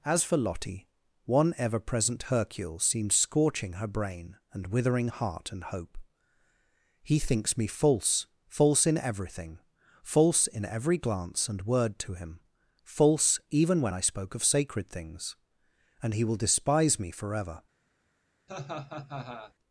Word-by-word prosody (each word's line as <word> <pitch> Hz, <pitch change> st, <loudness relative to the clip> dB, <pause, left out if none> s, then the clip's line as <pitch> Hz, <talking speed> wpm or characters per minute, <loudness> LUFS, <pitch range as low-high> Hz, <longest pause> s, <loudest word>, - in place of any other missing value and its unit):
As 165 Hz, +3 st, +2 dB
for 170 Hz, -, 0 dB
Lottie, 95 Hz, -, -6 dB, 0.4 s
one 150 Hz, +8 st, +3 dB
ever 115 Hz, -2 st, -2 dB
present 120 Hz, +3 st, -1 dB
hercule 110 Hz, -9 st, -4 dB
seemed 105 Hz, -1 st, +2 dB
scorching 140 Hz, -, +2 dB
her 105 Hz, +6 st, -7 dB
brain 95 Hz, -3 st, -8 dB
and 95 Hz, -2 st, -11 dB
withering 125 Hz, +2 st, 0 dB
heart 115 Hz, -5 st, -7 dB
and 95 Hz, -4 st, -12 dB
hope. 90 Hz, -3 st, -11 dB, 1.0 s
"He 155 Hz, 0 st, +1 dB
thinks 110 Hz, -7 st, -1 dB
me 110 Hz, -3 st, -2 dB
false, 140 Hz, -, +2 dB, 0.2 s
false 150 Hz, +2 st, +4 dB
in 160 Hz, 0 st, +3 dB
everything, 90 Hz, -, -8 dB, 0.4 s
false 160 Hz, +2 st, +4 dB
in 105 Hz, -3 st, -8 dB
every 115 Hz, +13 st, -1 dB
glance 95 Hz, -, -3 dB
and 100 Hz, -2 st, -9 dB
word 120 Hz, -4 st, 0 dB
to 95 Hz, -, -8 dB
him, 85 Hz, -2 st, -15 dB, 0.4 s
false 150 Hz, 0 st, +4 dB
even 165 Hz, +4 st, +3 dB
when 120 Hz, -10 st, -2 dB
I 90 Hz, -, -7 dB
spoke 95 Hz, +3 st, -2 dB
of 120 Hz, -, -6 dB
sacred 140 Hz, -, +2 dB
things; 85 Hz, -1 st, -11 dB, 0.7 s
and 115 Hz, -2 st, -4 dB
he 115 Hz, +2 st, -1 dB
will 115 Hz, -1 st, -2 dB
despise 145 Hz, +7 st, +3 dB
me 90 Hz, -6 st, -9 dB
forever." 100 Hz, -5 st, -8 dB
110 Hz, 135 wpm, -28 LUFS, 95-140 Hz, 1.0 s, false